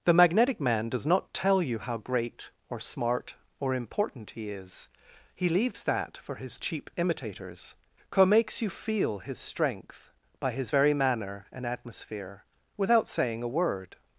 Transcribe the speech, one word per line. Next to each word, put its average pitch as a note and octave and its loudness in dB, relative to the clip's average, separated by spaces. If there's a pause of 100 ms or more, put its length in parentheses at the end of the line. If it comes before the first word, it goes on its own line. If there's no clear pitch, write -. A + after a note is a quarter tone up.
The F3 6
Magnetic F3+ 6
Man A#2 2
does A2+ -2
not E3+ 2
tell F#3+ 2
you B2 -2
how A#2 -4
great, A#2+ -4 (220)
or A#2 -6
smart, - -2 (240)
or C3 0
important A#2+ -4
he A2 -6
is, F#2+ -10 (480)
he F3+ -2
leaves G3+ 0
that A2 -2
for C3+ -8
his C3 -10
cheap - -6
imitators; G#2 -6 (340)
co F#3+ 6
makes G#3+ 2
you G#3 0
feel D#3 -2
his B2+ -8
strength - -4 (300)
by C3 0
his B2 -4
very D3 6
manner A2 0
and B2 -6
atmosphere, G#2+ -8 (340)
without G#3+ 2
saying A#2+ 0
a A#2+ -4
word. A#2+ -2 (220)